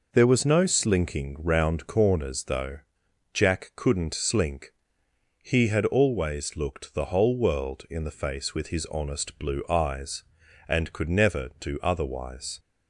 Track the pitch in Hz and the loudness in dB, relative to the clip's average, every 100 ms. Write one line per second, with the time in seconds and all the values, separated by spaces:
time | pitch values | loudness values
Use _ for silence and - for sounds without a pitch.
0 | _ 123 120 127 139 160 185 - 113 92 | _ 4 6 6 4 4 4 0 2 2
1 | 87 76 69 69 82 80 80 82 - 110 | 2 -2 -6 -6 0 2 2 0 -2 2
2 | 104 87 67 64 - 65 67 69 _ _ | 4 2 -2 -8 -4 -4 -4 -12 _ _
3 | _ _ _ - 98 92 - - 131 95 | _ _ _ 2 2 2 -6 -2 0 2
4 | 80 - - 110 78 69 - _ _ _ | 0 -4 -2 0 0 -4 -18 _ _ _
5 | _ _ _ _ - 131 113 107 101 127 | _ _ _ _ 0 2 4 2 2 4
6 | 139 110 78 73 - 80 71 - - - | 2 2 -2 -4 -6 -4 -6 -6 -10 -6
7 | 71 90 117 127 107 71 67 67 - 82 | -2 2 2 2 0 0 -4 -8 -8 -6
8 | 78 - 73 69 - 80 76 82 - 78 | -6 -6 -6 -6 -6 -6 -4 -6 -4 -6
9 | 73 71 - - 73 69 - 85 76 67 | -6 -6 -10 -8 -6 -6 0 0 0 -4
10 | 67 - _ _ _ - - 82 82 - | -10 -12 _ _ _ -20 -2 -2 -2 -6
11 | 80 92 107 73 65 _ - 73 85 87 | -2 2 2 2 -8 _ -8 -4 -2 -2
12 | 71 64 64 64 - - _ _ | -4 -6 -10 -12 -14 -14 _ _